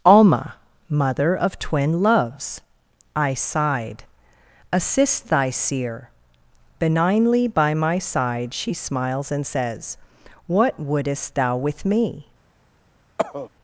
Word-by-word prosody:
alma 200 0 +8 0.3
Mother 145 +3 +1
of 190 - -2
twin 155 +3 0
Loves, 170 - +1 0.6
I 145 -3 +1
sighed, 140 -5 -2 0.7
Assist 270 +10 +2
thy 135 -5 +2
seer. 125 -2 -3 0.7
Benignly 210 +10 +3
by 155 -9 +2
my 160 +3 +1
side 120 -8 -3
She - - -3
smiles 135 -2 -4
and 145 0 -2
says," 125 -5 -5 0.5
What 215 +7 +2
wouldest 145 -1 -3
thou 125 -3 +1
with 145 +5 -4
me 205 -7 -1
150 Hz, 100 wpm, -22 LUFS, 135-180 Hz, 0.7 s, alma